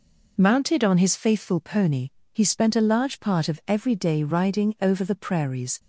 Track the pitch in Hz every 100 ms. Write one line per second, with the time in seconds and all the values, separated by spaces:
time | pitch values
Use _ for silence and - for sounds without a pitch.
0 | _ _ _ - 190 254 269 320 220 180
1 | 190 - 226 214 - 170 - 208 185 135
2 | 131 _ _ - 208 - 226 226 214 220
3 | 269 - 214 175 156 156 - 208 262 208
4 | 175 156 147 170 190 202 208 214 190 190
5 | 190 202 - 175 139 127 123 -